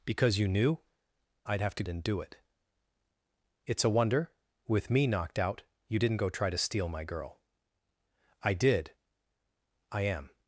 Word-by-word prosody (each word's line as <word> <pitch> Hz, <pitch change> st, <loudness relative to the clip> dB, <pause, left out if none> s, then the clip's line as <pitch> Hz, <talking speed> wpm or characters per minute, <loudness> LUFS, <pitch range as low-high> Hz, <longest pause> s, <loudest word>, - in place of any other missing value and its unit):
"Because 115 Hz, -2 st, +3 dB
you 105 Hz, -1 st, +2 dB
knew 120 Hz, +12 st, +3 dB, 0.7 s
I'd 100 Hz, 0 st, -1 dB
have 105 Hz, -1 st, -1 dB
to 105 Hz, -, -3 dB
and 85 Hz, -1 st, -6 dB
do 105 Hz, -4 st, 0 dB
it. -, -, -10 dB, 1.3 s
It's -, -, +1 dB
a 115 Hz, -, +5 dB
wonder, 120 Hz, +9 st, +3 dB, 0.3 s
with 105 Hz, -2 st, 0 dB
me 135 Hz, +3 st, +5 dB
knocked 95 Hz, -9 st, -2 dB
out, -, -, -1 dB, 0.2 s
you 110 Hz, +2 st, -1 dB
didn't 115 Hz, -2 st, +3 dB
go 100 Hz, -3 st, 0 dB
try 100 Hz, 0 st, -1 dB
to 90 Hz, -, -5 dB
steal 95 Hz, -1 st, +1 dB
my 80 Hz, -2 st, -7 dB
girl." 80 Hz, -, -9 dB, 1.0 s
"I 100 Hz, -, +2 dB
did. 130 Hz, +7 st, +3 dB, 1.0 s
I 105 Hz, -, -2 dB
am." 90 Hz, -9 st, -2 dB
105 Hz, 160 wpm, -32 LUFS, 95-115 Hz, 1.3 s, a